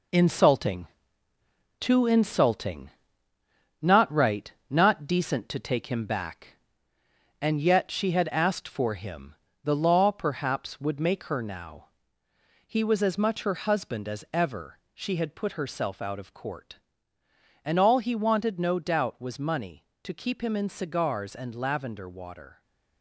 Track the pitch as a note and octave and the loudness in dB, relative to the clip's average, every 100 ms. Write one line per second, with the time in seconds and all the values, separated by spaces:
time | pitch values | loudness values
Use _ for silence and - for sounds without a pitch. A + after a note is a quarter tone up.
0 | _ F3 F3 - E3+ C3+ A2 F2+ F2 _ | _ 4 4 8 6 6 -2 -4 -12 _
1 | _ _ _ _ _ _ _ _ - B3+ | _ _ _ _ _ _ _ _ 2 4
2 | A#3 A3+ G#3+ - C3 A2 G2 D2+ C2+ _ | 6 4 4 4 4 4 -6 -8 -14 _
3 | _ _ _ _ _ _ _ _ D#3+ G3+ | _ _ _ _ _ _ _ _ 4 6
4 | - D3+ A#2+ G#2+ - _ _ D3 G3 G3+ | 6 2 2 2 -8 _ _ 4 4 4
5 | C#3+ F3+ - C3 - C3 - B2 - A#2+ | -2 -2 0 -4 -4 -8 -2 -4 -2 -4
6 | G#2+ G#2 E2+ - - _ _ _ _ _ | -2 -4 -6 -12 -20 _ _ _ _ _
7 | _ _ _ _ D3+ D3+ D#3+ F#3 - - | _ _ _ _ -2 0 4 4 2 -4
8 | F#3+ F3 E3 C#3+ F3 - - - A#2+ G2+ | 0 0 0 0 0 -2 -10 -2 -2 -2
9 | G2 D#2 C#2 - _ _ C#3+ D3 E3 F3 | -8 -10 -16 -20 _ _ -4 0 4 4
10 | G3+ G3+ D#3 B2+ C#3 C3+ - - C#3+ C#3+ | 4 2 -4 -2 -2 -4 -6 -6 -4 0
11 | E3 F#3+ - C3+ A2 F#2 E2+ D2+ _ _ | -2 -2 -4 -4 -4 -8 -12 -16 _ _
12 | _ _ _ _ _ _ _ A3 A3 G#3 | _ _ _ _ _ _ _ -2 0 2
13 | G3 F3+ G#3+ A3 G#3 F3+ - G#3 - A2+ | 2 2 -2 -2 -4 -4 0 0 0 -6
14 | G#2 G#2 - E3 E3 G#2+ C#2+ - _ - | -4 -8 -4 -2 -2 -4 -12 -20 _ -12
15 | - F3 D#3+ - G#3 - C3+ - A2 - | -4 -2 -4 -4 -6 -4 -8 -4 -4 -4
16 | G2+ G2+ F#2+ - A2+ F2 _ - _ _ | -8 -8 -10 -10 -10 -10 _ -20 _ _
17 | _ _ _ _ _ _ D3 F3 G3+ B3+ | _ _ _ _ _ _ -2 4 4 4
18 | A#3+ A3+ A3 A3 A3+ F3+ F3 F3+ E3+ D#3+ | 0 -2 0 2 0 -2 -2 0 0 0
19 | B2 - B2+ B2 D3 D#3 F#2+ D2 _ _ | 0 -4 -10 -6 -4 -4 -6 -14 _ _
20 | - F3 B3 B3 A#3 G#3 G3+ - F3 E3+ | -12 -8 -8 -6 -4 -2 -4 -6 -6 -2
21 | D#3+ A2 G2 - B2+ A2+ C3 C#3+ B2+ G2+ | -2 -2 -6 -8 -10 -6 -4 -4 -6 -10
22 | F#2 F2+ F2 E2 C#2 - _ _ _ _ | -12 -12 -14 -14 -18 -20 _ _ _ _